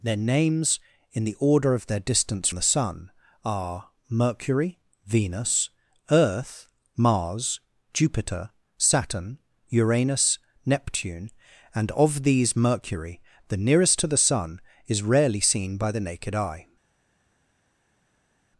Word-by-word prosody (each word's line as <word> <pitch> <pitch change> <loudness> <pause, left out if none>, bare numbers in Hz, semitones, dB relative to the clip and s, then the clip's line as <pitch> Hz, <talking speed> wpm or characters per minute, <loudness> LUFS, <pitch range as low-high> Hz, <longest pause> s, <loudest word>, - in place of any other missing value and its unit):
Their 115 -2 -2
names, 155 +7 +2 0.3
in 110 -2 -4
the 110 -2 -4
order 140 -1 +3
of 120 -5 -3
their 105 -1 -3
distance 105 -3 +1
the 90 - -10
sun, 95 - +1 0.3
are 95 -3 -6 0.2
Mercury, 130 - -1 0.3
Venus, 105 +1 0 0.4
Earth, - - +1 0.3
Mars, 115 0 0 0.3
Jupiter, 150 -9 -2 0.3
Saturn, 115 - +1 0.3
Uranus, 120 +3 +3 0.3
Neptune, 105 -8 -3 0.4
and 110 -1 -3
of 145 -1 +2
these 125 -5 +3
Mercury, 95 -8 -2 0.3
the 105 - -4
nearest 150 - +5
to 175 - +1
the 145 -3 0
sun, 95 - +3 0.3
is 110 -3 -1
rarely 120 -1 +3
seen 95 -1 +2
by 110 0 -2
the 115 - -4
naked 90 +2 -8
eye. 90 -5 -5
115 Hz, 115 wpm, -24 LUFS, 100-135 Hz, 0.4 s, nearest